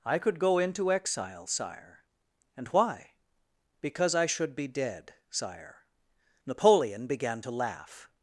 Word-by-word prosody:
'I 160 - +1
could 215 +3 0
go 185 -1 +4
into 185 +1 +1
exile, 95 - -2
Sire.' - - -5 0.5
'And - - -10
why?' - - +2 0.7
'Because 175 +4 0
I 170 0 +4
should 160 -1 -1
be 145 -1 -5
dead, 130 -1 -6
Sire.' - - -7 0.6
Napoleon 125 - +5
began 115 -4 -3
to 125 - -9
laugh. 120 -4 -6
150 Hz, 130 wpm, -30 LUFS, 120-180 Hz, 0.7 s, Napoleon